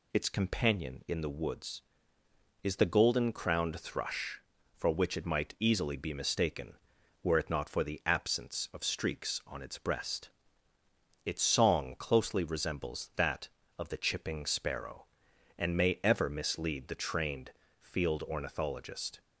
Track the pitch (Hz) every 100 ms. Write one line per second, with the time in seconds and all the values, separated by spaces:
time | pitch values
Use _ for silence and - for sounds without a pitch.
0 | _ 107 - - 95 - 117 101 71 65
1 | - 82 76 73 78 65 - - _ _
2 | _ _ _ _ _ _ 101 - 87 107
3 | 117 120 120 - - 85 82 80 - -
4 | - - - - _ _ _ _ 87 80
5 | 90 90 82 76 76 - 113 104 76 69
6 | 76 71 69 - 85 - 57 - _ _
7 | _ _ 90 80 - 78 73 87 73 76
8 | - 82 - - 64 - - 87 - -
9 | - 65 - - - 69 67 - - 71
10 | - - - _ _ _ _ _ _ _
11 | _ _ 101 - - - 113 82 65 -
12 | - 117 - 101 82 80 82 76 62 60
13 | - - 80 67 - _ _ - 85 -
14 | - - - 78 76 - 73 64 55 -
15 | - _ _ _ _ - 87 85 92 -
16 | 104 113 73 73 - - 80 71 65 -
17 | - 85 78 69 - _ _ _ - 95
18 | 85 78 78 78 69 - 76 65 - -
19 | - - _ _